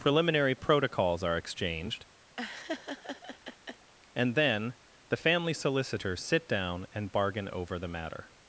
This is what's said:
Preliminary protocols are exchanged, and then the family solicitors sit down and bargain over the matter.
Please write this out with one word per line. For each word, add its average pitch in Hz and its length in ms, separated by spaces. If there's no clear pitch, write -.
Preliminary 147 540
protocols 107 680
are 85 140
exchanged, - 680
and 123 220
then 120 400
the - 80
family 170 380
solicitors 123 680
sit - 240
down 90 460
and 104 180
bargain 98 380
over 90 300
the 90 80
matter. 82 420